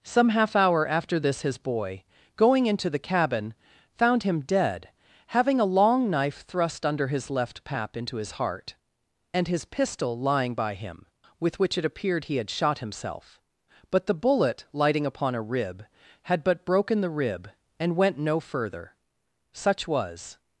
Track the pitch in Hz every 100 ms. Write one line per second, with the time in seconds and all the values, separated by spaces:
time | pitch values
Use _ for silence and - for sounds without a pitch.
0 | - 240 240 220 220 202 190 165 147 160
1 | - 170 143 131 147 127 135 117 98 95
2 | _ _ _ - 226 262 240 202 180 143
3 | - 185 156 120 107 - _ _ _ -
4 | 233 247 196 165 135 190 135 87 - _
5 | _ _ _ 233 254 269 196 185 208 254
6 | 240 151 143 - - 180 170 - 151 147
7 | 135 143 - 135 120 - - 135 107 117
8 | 120 113 107 - 117 90 - - _ _
9 | _ _ _ 180 175 175 - - 269 -
10 | 127 117 135 139 123 120 110 98 101 85
11 | - _ _ _ 170 - 190 - 156 -
12 | 196 175 - 139 104 - 156 147 110 -
13 | 101 - - _ _ _ _ _ _ 185
14 | - 170 240 277 135 - - 143 147 151
15 | 143 - 135 123 110 127 98 92 107 _
16 | - _ - 175 185 175 - 190 202 214
17 | 185 151 127 90 95 _ _ _ 170 170
18 | 190 135 151 160 - 139 110 85 87 _
19 | _ _ _ _ _ - 202 196 - 143
20 | 92 85 - - _ _